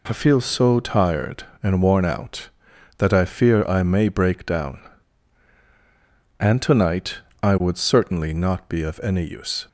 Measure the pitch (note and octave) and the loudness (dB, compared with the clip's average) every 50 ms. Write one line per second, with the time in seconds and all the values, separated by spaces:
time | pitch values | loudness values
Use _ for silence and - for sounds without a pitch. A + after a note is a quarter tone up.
0 | _ - A#2 - - D3+ C#3+ B2+ A2+ - - - B2+ B2 A#2+ A#2+ B2 - - A2 | _ -8 -8 0 2 4 4 4 0 -2 0 2 2 4 4 2 0 0 0 2
1 | F#2 F2+ E2 C#2+ B1 - - - - - - _ - G2+ F#2+ F#2 F#2 F#2+ F#2+ F#2+ | 2 2 0 -2 -6 -8 -12 -16 -18 -20 -16 _ -2 0 0 2 4 4 4 2
2 | F#2 E2+ - - - - - - - - _ _ _ _ _ - - _ _ - | 2 -2 -4 -6 -8 -14 -16 -16 -18 -18 _ _ _ _ _ -20 -20 _ _ -2
3 | - F#2+ G2+ F#2+ F2+ - - - B2 A#2+ A2+ G#2 - - F#2 F#2 F2+ F2+ F#2 G2+ | 0 2 4 2 2 0 0 2 4 4 4 4 2 2 0 0 2 2 2 2
4 | G#2+ G2+ - G2+ F#2 F#2 F2+ - - - F2 E2 D2 C#2 C2+ - - - - _ | 2 0 0 0 0 0 0 -4 -4 -6 -4 -4 -4 -8 -10 -14 -20 -20 -20 _
5 | _ _ _ _ _ _ _ _ _ _ _ _ _ _ _ _ _ _ _ _ | _ _ _ _ _ _ _ _ _ _ _ _ _ _ _ _ _ _ _ _
6 | _ _ _ _ _ _ _ _ - G#2 A2+ B2+ - - D3 A#2 F#2 E2 E2+ F#2 | _ _ _ _ _ _ _ _ 0 0 2 0 2 2 2 4 4 2 0 -4
7 | - - - - _ _ _ _ - G2+ G2 F#2 F2+ F2+ - - - - - B2 | -6 -8 -14 -14 _ _ _ _ 0 0 2 2 0 -2 -2 -2 -2 2 2 2
8 | G#2 - F#2 E2+ D#2 D#2+ D#2 E2 F2+ F#2 F#2 F2+ - _ E2+ E2 D#2 D#2+ E2 - | 2 0 -4 -4 -4 -4 -4 -2 -2 -2 -2 -4 -6 _ -6 -4 -4 -6 -6 -6
9 | - G#2+ F#2+ F#2 E2 D2 - A#1+ - - - - - _ | -4 -2 -2 -2 -4 -6 -10 -12 -12 -10 -10 -10 -10 _